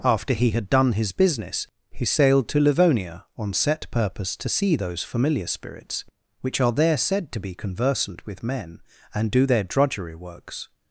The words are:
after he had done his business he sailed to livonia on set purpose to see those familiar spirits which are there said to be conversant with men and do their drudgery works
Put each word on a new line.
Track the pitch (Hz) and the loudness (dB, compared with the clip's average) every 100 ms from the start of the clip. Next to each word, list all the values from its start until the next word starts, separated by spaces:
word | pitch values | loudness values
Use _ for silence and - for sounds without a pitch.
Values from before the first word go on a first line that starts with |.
after | 127 110 - | 2 0 0
he | 120 120 | 2 2
had | 113 98 | 0 2
done | 131 131 | 2 4
his | 107 104 | 2 -2
business | - 190 131 90 - - _ _ | 2 2 2 -6 -8 -10 _ _
he | - | -4
sailed | 120 - 139 135 120 | -2 4 4 4 4
to | 147 | 2
livonia | 147 143 180 120 90 85 _ - | 4 6 4 4 -2 -10 _ -6
on | 104 | -4
set | 92 143 156 - | 0 0 -2 -2
purpose | 120 104 - 95 - | 0 0 -2 -6 -6
to | - | -4
see | - 202 | -2 0
those | 127 90 87 | 0 0 -6
familiar | - 120 139 135 | -4 0 0 0
spirits | 82 - - 82 - - - _ _ _ | -4 -8 -10 -14 -10 -10 -10 _ _ _
which | 127 - | -6 0
are | 123 | 0
there | 117 160 147 | 2 2 2
said | - 196 180 | 0 -2 -2
to | 107 | -6
be | 95 | -6
conversant | 90 101 90 131 135 - 87 | -6 -6 -2 0 0 -4 -6
with | - 95 | -10 -6
men | 117 131 85 85 - _ - | -4 -6 -8 -14 -20 _ -8
and | 107 110 | -2 2
do | 120 | 4
their | 131 117 | 4 2
drudgery | 92 - 143 - 85 | 2 2 2 0 -8
works | 82 87 85 - - - _ _ | -10 -14 -14 -14 -14 -14 _ _